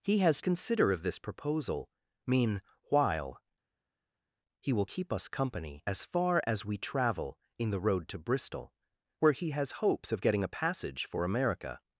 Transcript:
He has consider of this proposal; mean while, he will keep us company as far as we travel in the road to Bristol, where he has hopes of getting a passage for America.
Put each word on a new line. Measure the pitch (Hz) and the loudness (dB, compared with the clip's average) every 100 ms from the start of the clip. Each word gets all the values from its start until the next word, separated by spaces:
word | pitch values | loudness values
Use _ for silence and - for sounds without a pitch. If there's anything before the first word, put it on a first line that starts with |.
He | - 208 | 2 4
has | 185 147 | 6 4
consider | - 175 - 233 107 | 2 0 0 2 4
of | 90 | 4
this | 87 - | 0 -4
proposal; | - - 147 156 127 73 65 _ _ _ - | -8 -6 -4 -2 -2 -4 -6 _ _ _ 0
mean | 127 117 101 _ _ _ | 2 2 0 _ _ _
while, | 143 127 80 69 62 _ _ _ _ _ _ _ _ _ _ _ _ | 2 2 0 -4 -10 _ _ _ _ _ _ _ _ _ _ _ _
he | - | 0
will | 110 | 0
keep | 101 - 180 | 0 -4 -4
us | 104 - | -2 -2
company | - 131 90 78 71 - | -2 -4 -4 -8 -6 -4
as | 95 - | -4 -2
far | 175 180 175 - | -2 2 2 0
as | 107 | -2
we | 104 104 | -2 -6
travel | - 135 123 87 71 - _ - | -4 0 0 0 -6 -8 _ -4
in | 113 | -2
the | 98 | 2
road | 101 95 80 | 2 0 -2
to | 85 | -8
Bristol, | 80 131 - - - _ _ _ _ _ | -2 -2 -2 -6 -10 _ _ _ _ _
where | 156 | 4
he | 139 170 | 4 -2
has | 147 143 - | -2 -4 0
hopes | 208 147 - | 0 0 -2
of | 101 | 0
getting | 113 101 | 2 2
a | 95 - | 0 -2
passage | 160 180 76 67 - | -4 -2 -8 -8 -6
for | 85 | -2
America. | 87 110 131 90 65 62 _ | -2 0 0 -2 -6 -10 _